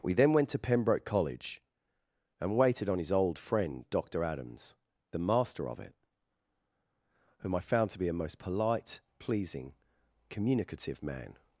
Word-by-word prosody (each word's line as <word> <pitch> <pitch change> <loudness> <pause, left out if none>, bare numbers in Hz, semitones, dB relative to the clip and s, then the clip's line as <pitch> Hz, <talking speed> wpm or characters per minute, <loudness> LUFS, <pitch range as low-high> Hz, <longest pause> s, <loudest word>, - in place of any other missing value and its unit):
We 90 - +1
then 140 +9 +7
went 145 -3 +5
to - - -1
Pembroke 120 -2 +3
College, - - -1 0.8
and 100 +6 -1
waited 125 -5 +4
on 95 - +2
his 85 +1 -4
old 95 -3 +3
friend 75 - -2
Doctor 85 - -1
Adams, 65 -8 -6 0.4
the 85 - -4
master 115 +8 +1
of - - -9
it, - - -14 1.5
whom 95 - -4
I 90 - +2
found 110 +2 +2
to - - -10
be 90 - 0
a 85 - 0
most 85 0 -4
polite, 110 +5 -1 0.2
pleasing, 85 - -4 0.5
communicative 115 -4 -2
man. 70 -4 -9
95 Hz, 150 wpm, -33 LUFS, 85-115 Hz, 1.5 s, then